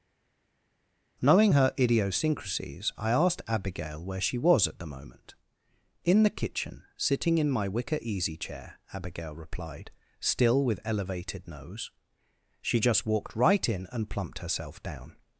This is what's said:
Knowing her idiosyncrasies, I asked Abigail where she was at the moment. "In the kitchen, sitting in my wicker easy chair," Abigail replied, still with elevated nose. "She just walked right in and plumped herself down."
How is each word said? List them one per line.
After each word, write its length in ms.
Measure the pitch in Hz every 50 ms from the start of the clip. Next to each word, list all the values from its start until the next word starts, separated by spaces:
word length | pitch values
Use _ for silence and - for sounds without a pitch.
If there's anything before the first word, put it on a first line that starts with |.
| _ _ _ _ _ _ _ _ _ _ _ _ _ _ _ _ _ _ _ _ _ _ _ _
Knowing 340 | - 131 160 202 220 214
her 200 | 156 143 131 131 - -
idiosyncrasies, 1120 | 127 117 120 110 98 98 92 - - 156 151 - - - - - - 71 71 82 - - - -
I 120 | 107 113
asked 300 | 117 135 170 180 - - - -
Abigail 560 | 113 101 92 98 87 - 85 76 76 76 87
where 160 | 95 95 95
she 160 | - - -
was 320 | 120 131 170 170 113 85 82
at 120 | - -
the 60 | 85
moment. 480 | 80 69 67 69 62 - - _ - - _ _ _ _ _ _ _ _ _ _ _ _ _ _
"In 200 | 170 185 214 214
the 120 | 208 -
kitchen, 480 | - 113 95 - - - - - 69 - _ _ -
sitting 400 | - - 143 139 - 165 165 165
in 120 | 151 147
my 180 | 135 113 101 98
wicker 300 | 95 117 123 - 156 147
easy 340 | - 120 104 95 - - 78
chair," 440 | - - - 76 67 65 85 - _ _ _
Abigail 420 | - 98 87 90 - - 82 78 76
replied, 560 | 80 80 - - - 85 80 73 76 - - - _ _ _ _ _
still 420 | - - - - 127 117 123 139
with 180 | 139 123 107 - -
elevated 640 | 113 110 104 95 92 95 90 87 - - 90 - 85
nose. 420 | 78 71 69 82 98 110 - - _ _ _ _ _ _ _ _ _ _ _ _ _ _
"She 200 | - - - 113
just 260 | 104 120 110 - -
walked 280 | 110 107 107 - - -
right 320 | 107 120 147 202 190 -
in 220 | - 107 90 95 -
and 200 | - 117 110 -
plumped 300 | - 107 92 73 - -
herself 420 | - 82 - - 80 73 - -
down." 340 | - 85 78 64 64 76 - _ _ _ _